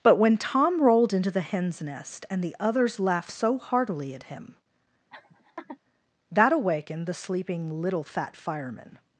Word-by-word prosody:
But - - +9
when 220 +1 +6
Tom 300 +9 +2
rolled 235 -4 +6
into 190 +1 +1
the 190 0 -1
hen's 180 0 -4
nest, 145 -3 -11
and 190 -2 -3
the 170 - -6
others 235 0 +1
laughed 175 -3 0
so 230 +3 0
heartily 200 - -2
at 130 - -16
him, - - -16 1.8
that - - +6
awakened 165 - -1
the 180 - -3
sleeping 175 -4 -6
"little 180 -2 -2
fat - - -7
fireman." 145 -9 -10
185 Hz, 150 wpm, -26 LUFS, 160-225 Hz, 1.8 s, But